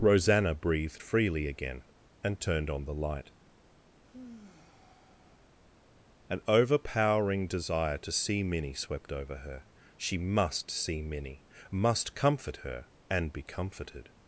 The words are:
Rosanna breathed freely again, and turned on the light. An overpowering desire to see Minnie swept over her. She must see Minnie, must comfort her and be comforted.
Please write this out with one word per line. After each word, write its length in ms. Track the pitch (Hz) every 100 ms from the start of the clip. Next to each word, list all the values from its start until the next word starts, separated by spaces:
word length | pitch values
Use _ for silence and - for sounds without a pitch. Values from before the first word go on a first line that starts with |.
Rosanna 540 | 107 101 87 104 95
breathed 480 | 76 85 80 78 -
freely 460 | - 113 104 80 73
again, 360 | 69 65 65 - - - -
and 160 | 101 101
turned 300 | - 80 76
on 160 | 71
the 100 | 71
light. 380 | 76 76 71 - - - - _ - _ - - 254 247 226 202 170 165 - - - - - - - - _ - - - - - - -
An 120 | 92 -
overpowering 960 | 110 123 143 - 117 107 107 101 98 92
desire 500 | 92 82 82 78 73
to 120 | -
see 320 | - - 101
Minnie 300 | 95 85 71
swept 400 | 67 - 71 -
over 240 | 71 67 67
her. 260 | 71 65 - - - -
She 200 | - 90
must 540 | 90 104 85 - -
see 300 | - - 78
Minnie, 440 | 76 73 69 67 - - -
must 440 | 95 113 113 -
comfort 420 | - 139 147 - -
her 300 | 67 64 - - _
and 220 | 92 80
be 120 | 71
comforted. 680 | - - 95 - 76 67 - -